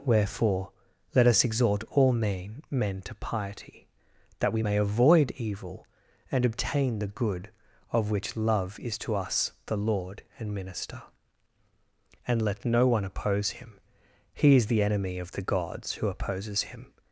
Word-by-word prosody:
Wherefore 105 -5 +1 0.4
let 125 -1 +6
us 120 - +7
exhort 110 -3 +1
all 135 -2 +5
men 105 +2 -3
men 105 -8 -1
to 110 - -9
piety, 105 -2 -7 0.5
that - - +1
we 110 0 0
may 105 -2 +1
avoid 125 +9 +5
evil, 100 -5 -7 0.4
and 125 -2 +2
obtain 125 0 0
the 105 - -2
good, 100 -3 -3 0.4
of 110 -2 +1
which 105 +1 -2
Love 110 -3 0
is 115 -3 -4
to 110 - -2
us 95 -2 0
the 110 - -2
lord 100 -2 -2 0.2
and 105 -3 -5
minister; 95 -2 -7 1.3
and 115 -2 +1
let 100 -1 -2
no 120 +1 +4
one 115 -5 +3
oppose 100 +1 -2
him 115 -5 -17 0.6
he 145 -2 +7
is 115 -5 +5
the 110 -3 +3
enemy 100 -3 -1
of 90 0 -7
the 100 - -5
gods 95 -3 -3
who - - -2
opposes 100 +2 -3
him. - - -12
105 Hz, 155 wpm, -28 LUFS, 100-120 Hz, 1.3 s, us